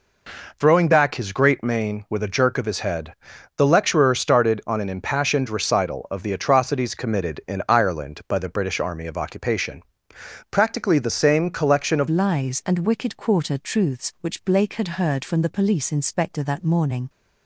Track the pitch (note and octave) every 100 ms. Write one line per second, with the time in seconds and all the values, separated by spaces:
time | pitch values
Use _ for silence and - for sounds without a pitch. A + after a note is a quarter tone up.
0 | _ _ - - - _ D3+ E3+ E3+ D#3
1 | C#3+ - G2 F#2+ C#3 C3+ A#2+ A#2 A2 G#2
2 | - G#2+ G2+ A2 B2+ B2 A2 G2 G#2 E2+
3 | D#2 - - - - - C#3+ E3+ - E3
4 | C3+ B2 - B2+ A2+ A2 - A2 G2+ F#2+
5 | - C#3+ C#3+ C#3+ B2 G#2+ - G#2+ F2+ C2+
6 | - G2 G#2 F#2+ - C3 B2+ C3 A#2+ -
7 | A#2 G#2 E2+ D2 - F#2+ - A#2 G2+ D#2+
8 | C#2+ D2+ - F#2+ F2 G#2 F#2+ - F2+ E2
9 | E2 E2 D2+ - B2 G#2+ - C#2+ _ _
10 | _ - - - _ - A3 A#3 G#3 D#3
11 | A#2 - D3 D3+ F3 F3 D3 C#3+ - D#3
12 | C#3+ E3 G3 D#3 C3 B2+ - F3 F3+ A3+
13 | A#3+ - - F#3+ - C#3 - A3 E3+ B2+
14 | - _ B2+ - - F#3+ G#3 - F#3 E3
15 | E3+ C#3 - E3 E3 - G3 F3+ - D3
16 | - - E3 - C#3+ C#3+ D#3+ E3+ D3+ B2+
17 | B2+ _ _ _